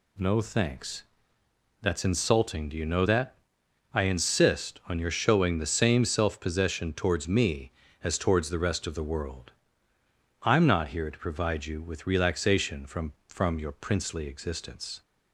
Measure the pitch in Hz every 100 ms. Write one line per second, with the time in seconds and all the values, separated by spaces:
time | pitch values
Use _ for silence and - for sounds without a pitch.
0 | _ - 95 110 107 117 82 65 - -
1 | _ _ _ _ _ _ _ _ 101 82
2 | 95 87 - 113 110 80 76 80 78 87
3 | 95 113 127 _ _ _ _ _ _ 110
4 | 95 90 - - 156 - - - - 85
5 | 85 - - 104 90 82 78 - 117 120
6 | 113 - 107 - 95 87 95 - 82 78
7 | 95 85 80 107 110 71 - _ _ _
8 | 87 - - 90 78 85 87 82 - 78
9 | 76 80 71 65 - _ _ _ _ _
10 | _ _ _ _ 113 139 165 90 78 87
11 | 85 - 90 78 85 80 80 78 85 78
12 | - 95 90 - 104 98 - 71 69 87
13 | 78 - _ - 92 80 76 - - 98
14 | - 82 71 69 87 82 - - - -
15 | _ _ _